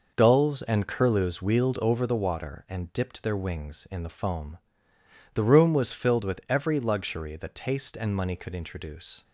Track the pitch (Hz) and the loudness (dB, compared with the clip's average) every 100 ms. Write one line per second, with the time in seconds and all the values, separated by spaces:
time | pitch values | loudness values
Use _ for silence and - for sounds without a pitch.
0 | _ - 117 131 147 139 - 107 98 - | _ 6 6 8 4 -2 0 0 0 0
1 | 127 107 90 82 95 117 131 127 110 120 | 2 4 0 -2 0 2 2 0 0 0
2 | 120 117 95 85 76 71 - 95 87 - | 0 0 0 -2 -6 -12 -8 -8 -6 -4
3 | 123 - 110 104 95 80 76 73 - 90 | -6 -4 -4 -2 -2 -4 -8 -10 -10 -8
4 | 82 - 98 85 76 82 _ _ _ _ | -8 -4 -4 -4 -6 -14 _ _ _ _
5 | _ - - - 107 147 165 151 120 - | _ -20 -8 -2 6 8 8 2 0 0
6 | 123 120 101 92 - 135 160 151 113 104 | 2 2 0 -6 -2 -2 0 -2 0 -2
7 | - 87 78 78 82 - - 135 - - | -2 -8 -8 -8 -10 -8 -4 -4 -4 -4
8 | 110 98 92 90 - 90 82 82 80 73 | -2 -2 -2 -4 -8 -8 -10 -10 -12 -10
9 | - - _ | -12 -12 _